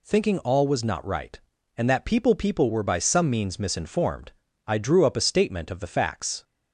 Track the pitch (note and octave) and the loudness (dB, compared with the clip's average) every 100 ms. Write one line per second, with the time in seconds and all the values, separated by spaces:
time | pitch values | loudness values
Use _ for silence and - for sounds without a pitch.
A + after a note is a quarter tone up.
0 | - G#3 G#3+ F#3+ B2 C3+ C#3+ C3+ A2+ E2+ | 2 2 2 0 2 2 4 2 0 -4
1 | F2+ E2+ C2 - _ _ _ - A#2+ B2+ | -4 -6 -6 -16 _ _ _ -2 0 0
2 | - A#3 A3 G3+ G3 F#3 B2+ A2 G2+ F2 | 2 0 2 2 0 0 0 0 -2 -2
3 | - F3 E3 A#2 G2 F2 G2+ - D#2+ - | 0 0 2 0 -2 -4 -6 -6 -6 -2
4 | C#3+ C2 - _ _ _ - A2 A2 F3+ | -2 -4 -14 _ _ _ -4 -4 2 4
5 | C3+ A#2 - F3+ F#3+ F2+ E2 F#2 F#2+ C#3+ | 4 2 0 0 0 -2 -6 -8 -4 -2
6 | F2+ - - - _ _ _ | -2 -4 -8 -10 _ _ _